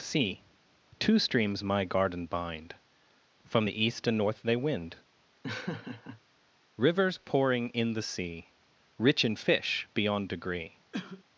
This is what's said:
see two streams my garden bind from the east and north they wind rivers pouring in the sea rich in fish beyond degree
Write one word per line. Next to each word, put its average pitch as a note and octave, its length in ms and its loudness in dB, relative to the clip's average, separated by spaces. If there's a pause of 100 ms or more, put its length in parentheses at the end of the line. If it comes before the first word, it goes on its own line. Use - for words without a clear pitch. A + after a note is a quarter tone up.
see A#2 400 -2 (560)
two G#3+ 220 4
streams G#2 440 0
my G2+ 220 2
garden F2+ 400 0
bind E2+ 480 -6 (720)
from A2 220 2
the A2 180 -2
east - 240 -2
and A2+ 100 2
north G#2+ 260 0
they A#2 120 2
wind A#2+ 400 -4 (1800)
rivers F3 480 4
pouring B2+ 440 2
in A#2 240 0
the G#2+ 100 -2
sea E2+ 480 -8 (480)
rich B2+ 240 4
in A2 140 2
fish - 580 0
beyond G#2 340 0
degree F2 520 -6 (580)